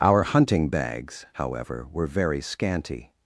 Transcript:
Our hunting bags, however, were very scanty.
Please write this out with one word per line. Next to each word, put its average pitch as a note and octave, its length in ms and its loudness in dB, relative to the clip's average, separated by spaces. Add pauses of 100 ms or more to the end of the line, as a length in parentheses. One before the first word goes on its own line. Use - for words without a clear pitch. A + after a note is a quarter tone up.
Our G2 200 6
hunting G2 460 4
bags, B1+ 640 -6
however, B1 600 -6
were E2 140 -2
very D2+ 340 0
scanty. E2 680 -6 (140)